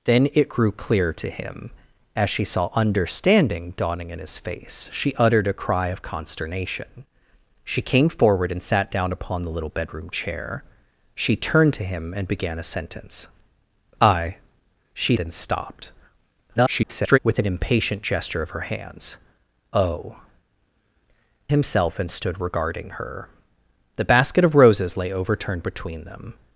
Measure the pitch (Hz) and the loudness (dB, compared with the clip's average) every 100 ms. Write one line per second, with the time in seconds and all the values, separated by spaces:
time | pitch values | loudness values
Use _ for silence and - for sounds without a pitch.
0 | - 120 139 151 139 - 110 - - 107 | 4 4 4 2 2 2 0 0 0 2
1 | 85 - - - - - - - _ _ | 2 -2 -6 -8 -12 -12 -14 -18 _ _
2 | _ - 101 - 101 92 90 - 110 98 | _ -2 -2 0 0 0 0 0 2 0
3 | 85 - 180 214 131 87 87 - 87 85 | 0 0 4 4 4 -2 -8 -4 -4 -4
4 | 85 85 85 - - 87 - - - - | -8 -6 -2 -2 -4 -10 -4 -4 -4 -2
5 | 143 - 117 113 101 - - 92 90 90 | -4 2 4 4 0 -4 -2 -2 -2 -6
6 | - 80 78 - 80 92 92 - - - | -8 -8 -6 -6 -6 -6 -6 -8 -10 -16
7 | - _ _ _ _ _ - - - 127 | -20 _ _ _ _ _ -6 -6 2 4
8 | 160 - 113 95 90 92 - 101 98 98 | 4 4 4 4 0 -2 0 0 0 -2
9 | 90 90 - 90 87 82 78 - 82 78 | -2 -4 -6 -6 -4 -6 -6 -6 -8 -10
10 | - - - 82 - - - _ _ _ | -8 -8 -6 -8 -8 -10 -12 _ _ _
11 | _ - - 107 - 156 160 - 92 87 | _ -4 -2 0 2 6 6 4 -4 -6
12 | 82 101 92 101 87 82 - - 80 - | -6 -6 -4 -4 -4 -2 -2 -2 -2 -8
13 | - - - _ _ _ _ _ _ _ | -4 -6 -6 _ _ _ _ _ _ _
14 | 110 87 85 - _ _ _ _ _ - | 4 4 -2 -8 _ _ _ _ _ -4
15 | - 113 85 - - 90 - - - - | 0 0 0 -2 -2 -4 -6 -16 -20 -20
16 | _ _ _ _ _ - 123 - 110 - | _ _ _ _ _ 0 0 2 -2 0
17 | - 135 113 110 101 90 - 117 - 104 | 2 4 4 0 -2 -2 0 0 0 -4
18 | - 90 - 85 78 85 - 107 98 - | -4 -4 -2 -4 -6 -8 -8 -8 -10 -6
19 | - - _ _ _ _ _ 107 90 82 | -6 -6 _ _ _ _ _ 0 0 -2
20 | - - - _ _ _ _ _ _ _ | -10 -16 -20 _ _ _ _ _ _ _
21 | _ _ _ _ - 147 139 104 85 - | _ _ _ _ 0 2 4 2 0 -2
22 | 87 - 92 87 87 85 80 85 87 - | -4 -2 -4 -4 -4 -2 -4 -6 -12 -12
23 | - - - _ _ _ _ _ _ - | -10 -10 -16 _ _ _ _ _ _ -6
24 | 104 123 139 - 175 147 123 104 90 - | 4 6 6 4 6 10 8 8 0 -2
25 | 90 95 92 104 - 90 - - 90 80 | -2 -2 -2 -2 -2 -4 -6 -8 -10 -10
26 | 78 - 113 - _ | -12 -14 -16 -18 _